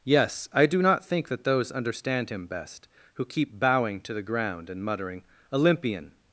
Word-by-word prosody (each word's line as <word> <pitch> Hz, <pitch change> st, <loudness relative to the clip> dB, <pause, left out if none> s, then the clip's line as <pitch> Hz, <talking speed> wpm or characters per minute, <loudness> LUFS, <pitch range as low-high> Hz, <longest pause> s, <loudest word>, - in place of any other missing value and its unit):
Yes, 145 Hz, +2 st, +3 dB
I 140 Hz, -, +7 dB
do 185 Hz, +4 st, +2 dB
not 190 Hz, +1 st, +5 dB
think 175 Hz, -5 st, -2 dB
that 125 Hz, -, -5 dB
those 130 Hz, -3 st, +1 dB
understand 125 Hz, 0 st, -3 dB
him 95 Hz, -6 st, -8 dB
best -, -, -10 dB, 0.3 s
who 130 Hz, -, -4 dB
keep 130 Hz, -5 st, -3 dB
bowing 125 Hz, -7 st, +3 dB
to 115 Hz, -, -8 dB
the 105 Hz, -, -5 dB
ground 100 Hz, -5 st, -4 dB
and 95 Hz, +2 st, -8 dB
muttering 95 Hz, -4 st, -5 dB, 0.3 s
"Olympian"! 135 Hz, -, +2 dB
120 Hz, 180 wpm, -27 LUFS, 100-140 Hz, 0.3 s, I